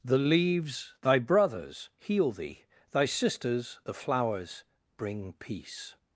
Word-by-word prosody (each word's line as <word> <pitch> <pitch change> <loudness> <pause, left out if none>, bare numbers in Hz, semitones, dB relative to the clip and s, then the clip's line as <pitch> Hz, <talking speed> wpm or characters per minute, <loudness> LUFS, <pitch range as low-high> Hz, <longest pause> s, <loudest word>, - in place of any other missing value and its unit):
The 130 +1 +3
leaves, 165 0 +1
thy 130 0 +6
brothers, 195 - +1
heal 205 -3 +1
thee; - - -11 0.2
thy - - +3
sisters, 120 - -1
the - - -7
flowers, 110 -8 -3 0.3
bring 100 -3 -7
peace." 80 - -11
130 Hz, 115 wpm, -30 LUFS, 115-175 Hz, 0.3 s, thy